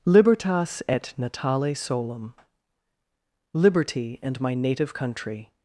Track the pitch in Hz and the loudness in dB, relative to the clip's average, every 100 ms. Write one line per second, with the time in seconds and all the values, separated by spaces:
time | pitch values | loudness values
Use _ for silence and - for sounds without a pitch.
0 | - 196 214 226 190 180 175 - - 131 | 8 8 8 4 2 0 -2 -6 -2 -4
1 | - - 123 - 139 135 143 143 - 123 | -4 -8 -8 -4 -2 0 -2 -4 -4 -4
2 | 120 120 113 - _ _ _ _ _ _ | -4 -10 -14 -16 _ _ _ _ _ _
3 | _ _ _ _ _ 160 196 175 151 131 | _ _ _ _ _ 4 4 4 -2 -4
4 | 117 120 135 123 127 127 131 131 147 - | -8 -6 -6 -4 -4 0 -2 -2 -4 -4
5 | 127 117 110 107 110 _ | -6 -6 -10 -10 -14 _